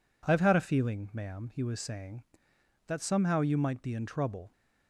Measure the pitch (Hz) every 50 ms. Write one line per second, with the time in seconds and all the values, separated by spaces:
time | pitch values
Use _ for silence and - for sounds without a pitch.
0 | _ _ _ _ - - 160 160 180 196 190 170 - - 151 135 123 120 107 101
1 | 101 98 107 113 104 98 95 98 113 120 - 139 127 120 117 - - - 110 98
2 | 95 95 107 120 - _ _ _ _ _ _ _ _ _ _ _ _ - 160 160
3 | - - 196 196 190 175 170 160 147 147 147 147 143 135 131 127 - 127 117 113
4 | 113 107 - 156 143 127 101 92 87 101 _ _ _ _ _ _ _